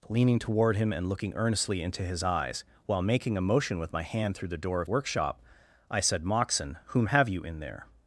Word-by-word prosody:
Leaning 120 +1 +4
toward 110 0 +3
him 110 +1 +1
and 90 -3 -3
looking 100 0 -4
earnestly 105 -3 +1
into 90 +3 -5
his 90 -1 -3
eyes 90 -1 -1 0.2
while 105 -3 0
making 115 +2 +1
a - - -1
motion 100 -1 +2
with 80 - -7
my 80 0 -2
hand 105 +1 -2
through 95 - -8
the 85 - -5
door 90 +2 -2
of 85 - -6
workshop, - - -1 0.5
I - - +1
said: - - +3
"Moxon, 70 0 +1
whom 120 -4 +2
have 140 +1 +5
you 90 -4 -4
in 80 -1 -9
there?" 75 - -11
100 Hz, 215 wpm, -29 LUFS, 90-110 Hz, 0.5 s, have